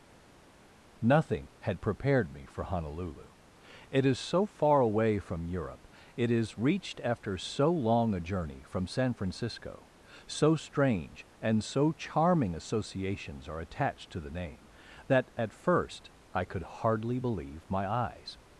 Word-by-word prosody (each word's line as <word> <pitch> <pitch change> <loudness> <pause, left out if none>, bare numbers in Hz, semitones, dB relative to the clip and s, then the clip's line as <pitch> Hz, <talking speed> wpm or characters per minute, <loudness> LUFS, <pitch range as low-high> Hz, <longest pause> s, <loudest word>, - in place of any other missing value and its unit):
Nothing - - +4
had - - -4
prepared 130 - +2
me 70 -1 -15
for - - -8
Honolulu. 85 -3 -7 0.6
It 135 0 +4
is 135 -2 +5
so 185 +4 +2
far 150 -7 +5
away 110 -2 +4
from 85 -4 -7
Europe, 90 +1 -7 0.3
it 120 0 +1
is 115 -4 +1
reached 155 - 0
after 115 -5 -2
so 140 - +2
long 115 - +3
a 90 - -4
journey 80 -7 -5
from 95 +3 -4
San 130 +6 +1
Francisco, 110 +2 -7 0.4
so 155 +2 +4
strange 130 - 0
and 110 -1 +2
so 145 +8 +3
charming 155 - +2
associations 95 - -5
are 80 +1 -8
attached 80 - -4
to - - -7
the 70 - -12
name, 90 -1 -10 0.4
that 130 -1 +4
at 115 -3 -2
first - - 0 0.2
I - - 0
could - - -7
hardly 115 +2 -1
believe 90 - -5
my 95 0 0
eyes. 120 +4 -3
110 Hz, 140 wpm, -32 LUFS, 90-130 Hz, 0.6 s, is